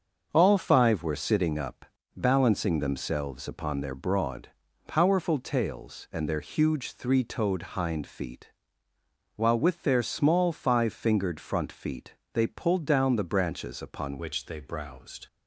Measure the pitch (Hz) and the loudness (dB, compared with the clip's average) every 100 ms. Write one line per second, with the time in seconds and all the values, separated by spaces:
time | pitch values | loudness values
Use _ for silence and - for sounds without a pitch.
0 | _ _ _ 151 190 202 - 139 120 98 | _ _ _ 4 6 4 4 6 6 4
1 | 82 73 - 104 85 76 67 - - _ | 0 -4 0 2 2 0 -4 -8 -20 _
2 | _ - 127 135 127 104 107 80 69 67 | _ -4 0 4 4 2 2 0 0 -2
3 | - 76 71 65 - - 78 71 69 67 | -2 -2 -2 -6 -10 -6 -4 -4 -4 -6
4 | 90 98 73 60 - _ _ _ - 156 | -2 0 -2 -6 -14 _ _ _ -6 0
5 | 185 190 - 147 - 135 90 62 58 - | 2 2 0 -4 -2 -2 -2 -6 -14 -18
6 | - 82 78 78 - - 156 156 - - | -10 -4 -2 -2 -2 2 2 2 -6 -8
7 | 123 135 120 - 107 92 - 98 85 80 | 0 0 0 -2 -2 -2 -4 -4 -2 -2
8 | 71 - 64 62 - _ _ _ _ _ | -6 -8 -8 -8 -20 _ _ _ _ _
9 | _ _ _ - 113 117 156 - 131 127 | _ _ _ 0 2 4 2 0 0 0
10 | 117 - 147 175 180 156 135 120 113 - | 0 0 2 4 0 0 0 2 0 0
11 | 117 107 92 82 - 92 78 - - 65 | 2 2 0 -4 -4 -4 -4 -6 -8 -8
12 | - _ _ 117 113 - 165 180 156 139 | -12 _ _ -2 -2 0 0 0 2 2
13 | 135 117 87 98 87 73 65 62 71 - | 2 0 2 0 0 -2 -8 -10 -10 -6
14 | 71 69 80 - - 80 67 78 73 64 | -6 -4 -6 -8 -8 -12 -8 -8 -8 -14
15 | - - - _ | -16 -18 -18 _